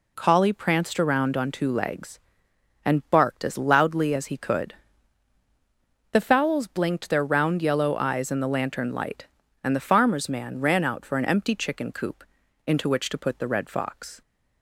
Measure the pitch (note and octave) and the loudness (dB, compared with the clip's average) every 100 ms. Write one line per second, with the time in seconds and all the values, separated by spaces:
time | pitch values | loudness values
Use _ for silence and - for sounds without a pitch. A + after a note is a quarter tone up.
0 | _ - - E3+ G3+ G3+ - E3 E3 - | _ -2 4 4 4 0 0 0 0 -2
1 | D#3 C3+ C3+ C3+ C3 - C#3 A#2+ - - | 0 2 0 0 -4 -2 -2 -2 -4 -8
2 | - - _ _ _ _ _ _ C3 D3+ | -14 -20 _ _ _ _ _ _ -2 -2
3 | - D#3+ B2+ _ - - C3+ C#3 D#3+ D#3+ | 4 4 4 _ -8 -4 4 4 4 0
4 | D3+ C#3 - C#3 - F#2 - - _ _ | -2 -2 -6 -10 -2 -4 -4 -14 _ _
5 | _ _ _ _ _ _ _ _ _ _ | _ _ _ _ _ _ _ _ _ _
6 | _ A3 - B3+ D4+ D#4 A3+ - E3+ F3 | _ -2 4 4 4 0 -2 -2 -2 -2
7 | - D3+ C#3+ D3 D#3 F3 D#3 D3 D3 - | -2 0 2 2 2 2 0 0 0 0
8 | C3+ C3 C3+ C3+ C3+ C3+ C3 - B2 B2 | -2 -2 -4 -2 -2 -2 -2 -4 -6 -6
9 | - - - _ _ _ C3 C3+ - G3 | -8 -10 -18 _ _ _ -2 -2 4 4
10 | B3 D3+ - B2+ A#2+ B2+ C#3+ F#3 D3 A#2 | 4 0 -4 -8 -8 -2 2 2 0 -4
11 | - C3+ B2+ G3 - G#3+ - - A#2+ - | -4 -4 0 0 0 -4 -6 -6 -10 -6
12 | - - - _ _ _ - D3+ D3 C3 | -8 -8 -20 _ _ _ -2 -2 0 -2
13 | - C3+ C3+ - A#2+ A2 - - - - | -2 -4 -6 -4 -2 -2 -2 -6 -6 -10
14 | - - _ _ _ _ | -18 -18 _ _ _ _